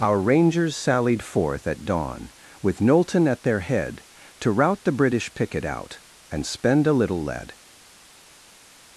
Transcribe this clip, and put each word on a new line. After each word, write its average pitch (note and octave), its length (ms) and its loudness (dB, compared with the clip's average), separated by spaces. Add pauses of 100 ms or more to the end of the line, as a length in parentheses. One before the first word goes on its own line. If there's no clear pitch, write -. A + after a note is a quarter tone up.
Our G#2 180 2
Rangers D#3+ 560 2
sallied B2 460 0
forth D#2+ 460 -2
at D#2 180 -6
dawn C#2 460 -4 (320)
With F#2 180 0
Knowlton E3 460 4
at B2 160 -2
their A2+ 160 0
head F2 440 -4 (360)
To A#2+ 120 0
rout D3 320 2
the F#3 80 0
British B2 440 0
picket F2 280 -4
out A#1+ 360 -10 (320)
And D2+ 120 -4
spend C#3+ 440 2
a D#3 60 2
little F#2 300 0
lead. A#1+ 300 -8 (1400)